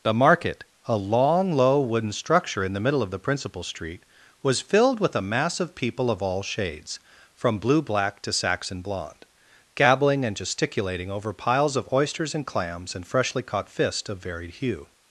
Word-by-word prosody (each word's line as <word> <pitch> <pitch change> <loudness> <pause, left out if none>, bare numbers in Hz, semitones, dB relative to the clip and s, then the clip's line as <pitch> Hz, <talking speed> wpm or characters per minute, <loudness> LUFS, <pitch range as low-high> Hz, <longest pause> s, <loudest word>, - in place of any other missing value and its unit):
The 110 - +2
market, 165 +8 +5 0.2
a 115 - +1
long, 135 - +3
low, 135 +1 +5
wooden 115 -5 -1
structure, 105 - +1
in 95 0 -3
the 100 - -3
middle 135 +4 +2
of 95 - -7
the 95 - -6
principal 130 -5 -4
street, 85 0 -9 0.4
was 130 -3 +2
filled 220 - +4
with 165 -4 0
a - - +1
mass 120 - 0
of 180 -4 -4
people 125 0 -2
of 105 -4 -2
all 95 0 -2
shades, 95 -6 -5 0.4
from 120 -4 0
blue 140 +9 +3
black 100 -5 -2
to - - -5
Saxon 90 -2 -1
blonde, 95 0 -9 0.5
gabbling 135 +1 +5
and 105 -4 -3
gesticulating 90 0 -3
over 105 +2 -6
piles 140 +6 +1
of 130 - -3
oysters 145 +3 +1
and 155 -4 -5
clams 90 0 -5
and 90 -2 -10
freshly - - 0
caught - - -4
fist - - -2
of 105 - -6
varied 85 -1 -10
hue. - - -5
115 Hz, 185 wpm, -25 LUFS, 95-140 Hz, 0.5 s, market